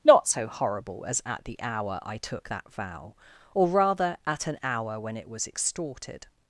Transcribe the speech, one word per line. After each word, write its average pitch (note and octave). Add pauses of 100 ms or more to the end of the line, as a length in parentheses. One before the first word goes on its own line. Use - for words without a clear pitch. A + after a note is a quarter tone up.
'Not D4+
so A#2
horrible G2+
as A#2
at A#2+
the -
hour G#2+
I G#2+
took -
that -
vow, G2 (400)
or F#3
rather F#3
at D3+
an D3+
hour A2+
when A2
it A2
was A2
extorted.' - (220)